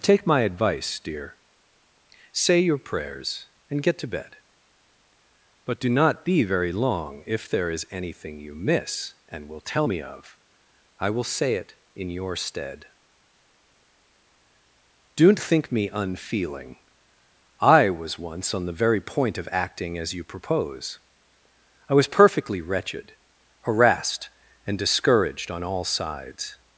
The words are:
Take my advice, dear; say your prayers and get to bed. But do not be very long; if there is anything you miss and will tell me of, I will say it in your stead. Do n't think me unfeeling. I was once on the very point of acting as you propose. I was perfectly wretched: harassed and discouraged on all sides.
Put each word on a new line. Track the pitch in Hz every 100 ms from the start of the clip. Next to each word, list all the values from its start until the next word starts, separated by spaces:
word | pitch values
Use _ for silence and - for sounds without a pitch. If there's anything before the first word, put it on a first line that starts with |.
Take | - 196
my | 175 143
advice, | 107 90 110 73 - -
dear; | - 76 71 - _ _ _ _ _ _ _ - -
say | - - 175
your | 180 143
prayers | - 85 71 69 - - - _ _
and | 143
get | 156 170
to | 135
bed. | 87 - - _ _ _ _ _ _ _ _ _ _ _ _
But | - 117
do | 127
not | 123 156 -
be | - 185
very | 98 95 87
long; | 92 127 92 76 71 -
if | 110 -
there | 104 85
is | 82 -
anything | 95 90 - 80 76
you | 73
miss | 76 104 165 - - - - _
and | 80 76
will | 78
tell | - 156
me | 143 90
of, | 67 69 - - _ _ _ _ _ _
I | 98
will | 113
say | 117 - 139
it | 101 85 - _ -
in | 90
your | 87 92 87
stead. | - - 69 67 - _ _ _ _ _ _ _ _ _ _ _ _ _ _ _ _ _ _ _ _ _ _ -
Do | 170
n't | 208
think | - 160 -
me | 117 101
unfeeling. | 104 95 92 - 107 85 69 65 64 _ _ _ _ _ _ _ _
I | 117 156 107
was | 82 82 -
once | 85 82 -
on | 101 90
the | 82
very | 113 107
point | - - 123 92
of | 85
acting | 92 90 - 87 85
as | 82
you | 90
propose. | 82 92 - 160 78 67 - - _ _ _ _ _ _ _ _ -
I |
was | 139 135
perfectly | - 202 - - 95
wretched: | 80 95 - - - - _ _ _ _
harassed | - 110 120 82 - - - _ _ _
and | - 101
discouraged | 101 - - 117 82 69 -
on | 87
all | 87 95
sides. | 87 - 82 73 65 - - - _